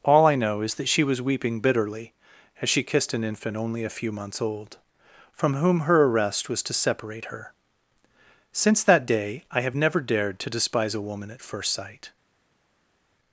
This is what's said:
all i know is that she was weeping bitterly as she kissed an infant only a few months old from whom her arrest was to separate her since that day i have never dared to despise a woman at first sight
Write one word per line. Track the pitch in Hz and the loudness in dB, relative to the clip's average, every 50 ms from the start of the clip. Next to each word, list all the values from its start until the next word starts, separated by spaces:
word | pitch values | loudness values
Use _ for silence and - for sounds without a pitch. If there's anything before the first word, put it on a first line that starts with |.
| - | 6
all | 143 143 151 160 | 8 8 8 8
i | 156 147 | 6 4
know | 131 113 107 107 104 | 4 0 0 0 -2
is | 107 110 - | -2 -4 -4
that | - - - | -4 -2 0
she | - - 151 | 2 2 2
was | 135 135 123 | 2 0 0
weeping | 123 135 139 120 - 117 117 110 | 0 -2 -2 0 -2 -2 -4 2
bitterly | 104 131 127 117 107 104 104 110 117 - _ _ _ - - - _ _ _ - | 2 2 2 2 0 0 -4 -10 -12 -16 _ _ _ -20 -20 -20 _ _ _ -6
as | - 117 | -2 0
she | - 147 123 | 0 0 0
kissed | - - 143 131 - - | 2 0 0 0 0 -2
an | 117 113 | -2 -2
infant | 110 107 - - 113 104 | -4 -6 -6 -8 -6 -4
only | 110 113 113 113 117 113 | -4 -4 -4 -4 -4 -6
a | 107 | -6
few | - - 123 113 | -6 -6 -6 -6
months | 104 101 101 98 - - | -6 -6 -10 -10 -6 -4
old | 120 110 107 104 107 101 - - _ _ _ _ _ _ - - - _ _ | -4 -4 -4 -6 -10 -14 -20 -20 _ _ _ _ _ _ -20 -20 -20 _ _
from | - - 151 139 | 0 0 0 2
whom | 139 156 180 180 170 | 2 2 2 2 2
her | 147 151 175 160 147 | 2 4 6 6 6
arrest | 131 113 113 104 101 - - - - | 6 4 2 0 0 -2 -4 -4 -4
was | 120 - - | -4 -4 -4
to | - 120 | -2 -2
separate | - - 135 110 - - 107 107 113 - | 0 0 0 0 -2 -8 -12 -12 -12 -12
her | - - 113 110 - _ _ _ _ _ _ _ _ _ _ _ _ _ _ _ _ _ _ _ _ | -12 -12 -12 -14 -18 _ _ _ _ _ _ _ _ _ _ _ _ _ _ _ _ _ _ _ _
since | - - - 208 214 - - | -6 0 2 4 4 4 6
that | - 180 147 123 | 6 4 4 4
day | 123 117 107 104 104 110 151 _ _ | 0 0 0 0 -4 -8 -10 _ _
i | - 127 | -4 -2
have | 120 131 123 | -2 -2 -2
never | 143 151 156 147 175 | 0 0 0 0 -2
dared | 135 117 117 107 104 101 95 _ | -2 0 0 0 0 -2 -4 _
to | - 120 | -8 -6
despise | 110 117 - - - 120 110 107 104 | -2 -2 -2 0 0 0 0 0 -4
a | 107 | -4
woman | 101 104 104 101 101 101 | -6 -6 -8 -8 -10 -12
at | 113 - | -14 -16
first | - - - 104 95 - | -14 -12 -10 -6 -4 -4
sight | - - 98 - 80 _ - - _ _ _ _ _ _ _ _ _ _ _ _ _ _ _ _ _ _ _ _ _ _ _ _ | -4 -6 -8 -14 -16 _ -20 -20 _ _ _ _ _ _ _ _ _ _ _ _ _ _ _ _ _ _ _ _ _ _ _ _